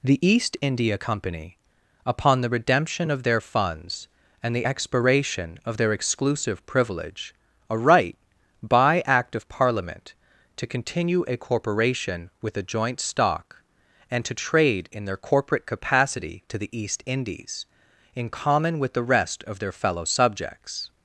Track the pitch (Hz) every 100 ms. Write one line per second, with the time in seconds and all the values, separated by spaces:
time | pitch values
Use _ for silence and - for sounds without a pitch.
0 | 127 139 180 233 - - 139 123 113 101
1 | - 104 92 82 80 _ _ _ _ _
2 | 123 - 147 131 120 117 113 131 160 -
3 | 165 139 123 117 - 117 95 80 87 -
4 | - _ _ _ 120 120 123 135 - 127
5 | 123 135 139 - 85 85 - 113 113 104
6 | - - 135 - - 95 - 131 117 87
7 | 80 - - _ _ _ _ 110 127 170
8 | 90 - _ _ _ _ 113 120 135 175
9 | - 127 - 117 - - 127 113 85 82
10 | - _ _ _ _ - 123 127 - 175
11 | 170 180 - 123 - 120 - 104 117 123
12 | - 87 85 _ 110 104 95 113 113 120
13 | - - 104 76 _ - _ _ _ _
14 | _ 120 117 120 - 160 151 98 - 107
15 | 101 95 - 139 - 131 - 117 - 131
16 | 139 - 82 87 _ 104 104 117 104 -
17 | - 131 113 - - - - _ _ _
18 | _ - 117 - 147 147 160 160 131 123
19 | 120 123 87 - - 98 101 - 101 85
20 | 82 - 123 104 - - - - - _